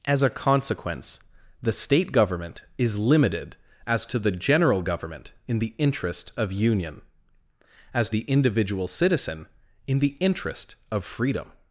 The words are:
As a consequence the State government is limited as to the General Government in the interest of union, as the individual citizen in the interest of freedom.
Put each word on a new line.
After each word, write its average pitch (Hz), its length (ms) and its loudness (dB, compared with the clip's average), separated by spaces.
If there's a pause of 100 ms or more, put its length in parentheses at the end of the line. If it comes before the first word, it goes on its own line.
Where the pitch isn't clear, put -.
As 143 180 2
a 131 60 4
consequence 101 880 -2 (420)
the 113 100 0
State 151 400 2
government 90 520 0 (140)
is 113 200 0
limited 104 580 2 (300)
as 117 220 0
to - 100 -4
the 107 140 0
General 127 500 2
Government 82 500 -6 (160)
in 117 120 0
the 110 180 -2
interest 135 580 -2
of 107 160 -2
union, 95 500 0 (920)
as 120 160 0
the 110 140 -2
individual 104 680 2
citizen 135 580 0 (400)
in 135 140 0
the 143 180 0
interest - 560 -2 (160)
of 104 140 -2
freedom. 120 480 -4 (180)